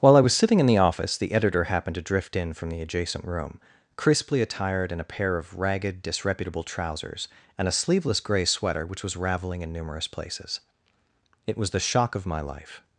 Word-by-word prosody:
While 135 +1 +11
I 140 - +12
was 125 -2 +6
sitting 225 -3 +6
in 140 - +6
the 115 -4 +7
office 90 -3 +3
the - - -3
editor 100 -6 +3
happened - - -2
to - - -5
drift 95 -1 -2
in 85 -4 -3
from 85 +1 -8
the 85 0 -7
adjacent 85 +2 -4
room 85 -6 -6 0.4
crisply 150 -2 +3
attired 95 -4 -1
in 85 - -5
a 80 - -10
pair 95 -3 0
of 90 +3 -8
ragged, 95 0 -2
disreputable 90 -1 -3
trousers 80 -3 -6 0.3
and 95 -2 0
a - - +3
sleeveless 170 - +2
gray 95 -4 0
sweater 80 - +1
which 95 +3 -10
was 95 -3 -4
raveling 90 0 -3
in 80 -1 -8
numerous 80 0 -5
places. - - -7 0.9
It 110 - -3
was 105 -4 -1
the 95 -2 0
shock 120 -3 +2
of 100 -1 -5
my 80 -4 -3
life. 70 -2 -11
90 Hz, 205 wpm, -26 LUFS, 85-100 Hz, 0.9 s, I